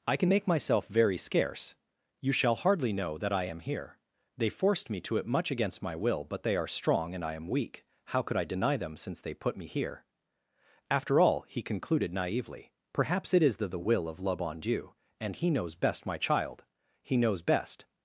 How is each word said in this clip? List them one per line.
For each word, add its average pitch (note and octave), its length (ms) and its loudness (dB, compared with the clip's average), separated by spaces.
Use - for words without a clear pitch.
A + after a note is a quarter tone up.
I B2+ 100 2
can F3+ 140 4
make G3 180 4
myself C#3+ 400 2
very G2+ 300 6
scarce; - 580 -2
you C3 100 0
shall B2 240 2
hardly D#3 380 2
know F2 240 -2
that G2+ 160 -2
I F#2 140 0
am E2 120 -8
here. E2+ 400 -8
They A2+ 120 2
forced - 400 0
me F#2+ 120 -4
to - 160 -2
it F2+ 100 -2
much D3 240 -2
against A2+ 320 -2
my E2+ 140 -4
will... F2+ 260 0
But F#2+ 220 -8
they G#2+ 100 2
are E2+ 140 0
strong F2+ 460 0
and E2+ 100 -6
I D#2+ 80 -4
am D#2+ 160 -8
weak, B2+ 360 -4
how B2+ 180 -2
could - 140 -2
I F2+ 80 0
deny G2+ 320 -2
them E2 180 -6
since F2+ 240 -8
they D#2 160 -8
put - 220 -4
me F2 100 -10
here. E2 380 -6
After C#3 300 2
all," G2+ 300 6
he - 140 -4
concluded G#2 500 0
naively, F#2+ 580 -4
"perhaps D3+ 400 0
it F3 100 6
is B2+ 140 4
the G#2 100 -2
the F2+ 100 -6
will F2+ 300 2
of E2 140 -8
le F#2+ 160 0
bon E2 260 -4
Dieu, G2 340 -2
and G#2+ 180 -4
He E3+ 120 0
knows G2+ 260 0
best, - 300 -2
my F2 140 -4
child, D#2+ 480 -2
He - 160 -2
knows A2 240 2
best." - 460 0